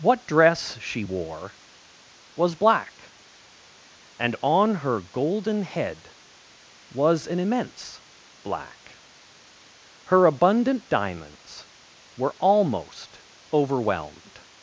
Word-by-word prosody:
What 245 +7 +3
dress 160 -4 +4
she 115 0 -6
wore 90 -5 -8 0.8
was 170 0 +1
black, 220 +6 +1 1.1
and 120 -1 -1
on 215 +2 +3
her 130 - -2
golden 195 - -3
head 175 - -7 0.8
was 155 +5 +1
an 175 +1 -3
immense 235 +7 -4 0.4
black. - - -10 1.1
Her 185 -1 +5
abundant 210 - +3
diamonds 85 -7 -5 0.5
were 135 +3 -3
almost 195 - 0 0.3
overwhelmed. 115 - -2
160 Hz, 85 wpm, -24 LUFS, -, 1.1 s, Her